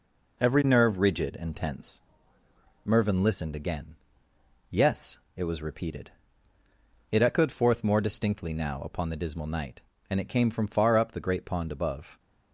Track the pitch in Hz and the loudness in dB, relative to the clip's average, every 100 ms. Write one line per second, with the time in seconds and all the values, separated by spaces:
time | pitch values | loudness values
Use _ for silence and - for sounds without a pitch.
0 | _ _ _ _ 123 139 139 123 117 95 | _ _ _ _ 2 4 4 6 4 4
1 | 98 85 71 - 82 - 82 65 - - | 2 2 -4 -4 -8 -4 -6 -6 -12 -16
2 | _ _ _ _ _ _ _ _ - 113 | _ _ _ _ _ _ _ _ 2 2
3 | 104 92 104 104 80 76 78 76 76 76 | 4 2 2 0 -4 -4 -4 -6 -8 -20
4 | _ _ _ _ _ _ _ 87 143 120 | _ _ _ _ _ _ _ 2 2 2
5 | - - _ - 85 82 78 - 85 71 | -6 -8 _ -6 -4 -4 -6 -6 -8 -8
6 | - _ _ _ _ _ _ _ _ _ | -16 _ _ _ _ _ _ _ _ _
7 | _ 107 120 - 156 - 120 113 107 107 | _ 2 2 2 0 2 2 2 2 2
8 | 104 - 104 101 85 80 76 69 80 - | 2 -2 -2 -2 -4 -4 -4 -6 -8 -6
9 | 82 80 82 76 76 80 69 - _ _ | -4 -4 -4 -4 -4 -4 -6 -12 _ _
10 | _ 98 92 123 120 110 107 - 113 110 | _ -4 -2 0 0 0 -2 2 4 2
11 | 113 - - 92 - 87 82 73 82 69 | 0 -4 -4 -4 -2 -4 -4 -4 -4 -4
12 | - - _ _ _ | -12 -20 _ _ _